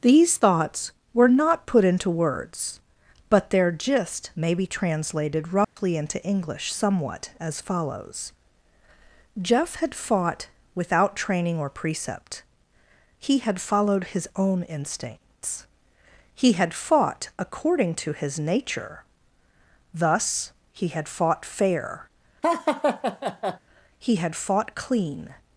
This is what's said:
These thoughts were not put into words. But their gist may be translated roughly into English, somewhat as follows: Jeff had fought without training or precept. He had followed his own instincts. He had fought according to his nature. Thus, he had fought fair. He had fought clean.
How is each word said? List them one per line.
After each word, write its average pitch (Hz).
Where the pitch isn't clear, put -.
These 311
thoughts -
were 240
not 302
put 220
into 180
words. -
But 202
their 180
gist 196
may 170
be 185
translated 156
roughly 196
into -
English, 185
somewhat 190
as 160
follows: -
Jeff 233
had -
fought -
without 180
training 170
or 139
precept. -
He 269
had 190
followed 202
his -
own 190
instincts. -
He 247
had 170
fought -
according 262
to 147
his 143
nature. 165
Thus, 170
he 175
had 147
fought 160
fair. -
He 226
had 165
fought -
clean. 180